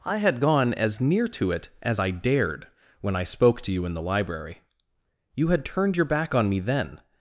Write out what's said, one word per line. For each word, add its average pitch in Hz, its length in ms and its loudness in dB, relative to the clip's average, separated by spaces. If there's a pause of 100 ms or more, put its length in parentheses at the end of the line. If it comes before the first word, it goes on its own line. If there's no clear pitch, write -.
I 202 140 -4
had 185 240 2
gone 135 340 4
as 107 260 -2
near 185 280 2
to 95 240 -2
it - 180 -6 (120)
as 113 180 0
I 95 140 0
dared 90 560 -2 (340)
when 98 140 -2
I 90 80 -2
spoke 120 400 2
to - 80 -4
you 90 140 0
in 85 100 -4
the 80 60 -6
library. 85 600 -4 (760)
You 160 140 0
had 165 160 2
turned 190 320 0
your 170 80 2
back 151 300 -2
on 113 140 4
me 98 100 0
then. 92 420 -4 (200)